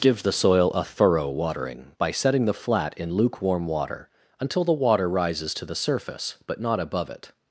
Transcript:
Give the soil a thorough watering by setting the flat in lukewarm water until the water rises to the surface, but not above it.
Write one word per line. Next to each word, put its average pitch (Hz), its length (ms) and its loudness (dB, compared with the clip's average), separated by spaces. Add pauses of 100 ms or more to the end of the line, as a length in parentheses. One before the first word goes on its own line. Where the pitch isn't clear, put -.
Give 127 220 4
the 101 80 2
soil 92 400 4
a 90 120 -2
thorough 82 460 2
watering 69 680 -6
by 82 100 0
setting 131 360 2
the 104 100 0
flat 95 420 -2
in 85 160 -6
lukewarm 95 540 0
water 76 420 -6 (300)
until 139 240 -2
the 165 100 2
water 117 340 2
rises 87 460 -2
to - 100 -10
the 85 120 -8
surface, - 640 -6 (100)
but - 120 -6
not 113 200 -2
above 85 320 -4
it. - 200 -16 (200)